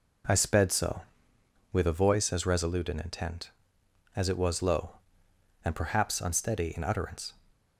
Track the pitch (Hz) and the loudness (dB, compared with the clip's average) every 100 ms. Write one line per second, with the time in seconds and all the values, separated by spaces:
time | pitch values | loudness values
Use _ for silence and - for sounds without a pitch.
0 | _ _ - 98 - 104 95 - 85 - | _ _ 0 2 4 4 4 2 -2 -6
1 | - _ _ _ _ _ _ 95 85 80 | -12 _ _ _ _ _ _ 2 2 4
2 | 98 104 - 92 92 87 85 90 82 78 | 4 4 2 -2 0 0 0 -2 -4 -6
3 | 85 - 85 87 - _ _ _ _ _ | -8 -8 -8 -8 -14 _ _ _ _ _
4 | _ - 92 92 90 85 92 80 87 - | _ -4 -2 0 0 0 0 0 -2 -18
5 | _ _ _ _ _ _ - - 85 110 | _ _ _ _ _ _ -6 -4 -2 0
6 | 101 - 90 - - 110 82 85 78 - | 0 -2 -2 -2 -2 -2 -4 -4 -2 -2
7 | 82 - - - _ _ _ | -4 -10 -14 -16 _ _ _